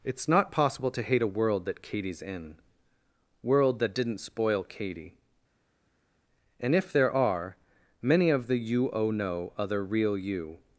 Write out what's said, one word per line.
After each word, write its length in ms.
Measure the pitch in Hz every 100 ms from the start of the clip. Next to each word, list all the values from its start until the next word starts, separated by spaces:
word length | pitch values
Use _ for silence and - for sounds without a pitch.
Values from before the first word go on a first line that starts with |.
It's 240 | 135 127 -
not 240 | 175 180
possible 380 | - 147 - 127
to 120 | 123
hate 180 | 110 127
a 60 | 110
world 380 | 98 113 101
that 180 | 90 -
Katie's 400 | - 104 95 82
in. 320 | 85 92 78 - _ _ _ _ _ _ _ _
World 340 | 117 139 135 117
that 140 | 113
didn't 240 | 110 117 101
spoil 460 | - - 110 104
Katie. 500 | 90 - 101 82 80 _ _ _ _ _ _ _ _ _ _ _ _ _ _ _
And 160 | 123
if 180 | 170 -
there 200 | 147 131
are 460 | 135 120 90 90 - _ _ _ _
many 300 | 123 170 170
of 160 | 139 117
the 100 | 123
you 340 | 113 120 131
oh 180 | 110 110
no 420 | 107 98 87 87 -
other 260 | 101 101
real 320 | 95 110 107 101
you! 440 | 95 95 80 82 _